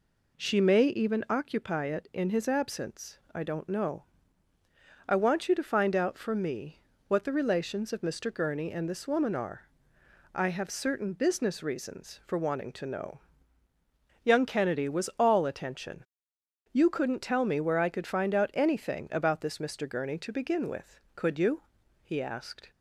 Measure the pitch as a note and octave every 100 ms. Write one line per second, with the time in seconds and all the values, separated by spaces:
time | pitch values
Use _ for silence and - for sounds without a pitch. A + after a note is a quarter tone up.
0 | _ _ _ _ - G#3 F#3+ G3+ C#4 A#3
1 | A3 A3 - A#3 - A3 - D#3+ C#3+ D#3
2 | - F#3 F#3 A3+ A3 C#4 C#4 - B2 -
3 | - - _ E3+ D#3+ D#3 - G3+ F3+ C#3+
4 | _ _ _ _ _ _ _ _ - -
5 | - G3 A3 D#4+ - F4 D4 G#3+ G3 F#3+
6 | F3+ - - G#3+ F3+ A#2 D3 - _ _
7 | _ G3+ - C#4+ C4+ F3 E3+ G3+ A3 A3
8 | E3 - A3+ - D#3 D3 D#3+ E3+ E3 F#3
9 | - D4 C4+ D3+ A2 - _ _ _ _
10 | _ - _ - F#3 F3+ F#3+ - C4 C#4
11 | G3+ F#3 D#4+ F4+ A3 - D#3 B2 - F#2+
12 | - - - F3+ D#3 C#3+ - - C3+ A#2+
13 | - - _ _ _ _ _ _ _ _
14 | _ _ A#3 A#3+ B3+ A3+ F#3+ D3 C#3+ D#3
15 | F#3+ - A3+ G#3+ D3 - C3+ C3 - -
16 | - _ _ _ _ _ _ B3 E4+ -
17 | C4 B3+ - B3+ A#3 D3 D#3 E3 F3 F#3
18 | E3+ F#3 G3 G3+ G3+ - D4+ C#4 - -
19 | - D#3+ D#3+ D#3 D3+ - D3+ - C#3 B2
20 | C3+ D#3+ - A3+ C4 E4+ A3+ - - -
21 | _ - E3 D3 F#3+ D#4 _ _ _ _
22 | _ D3 C3 A#2+ - - - _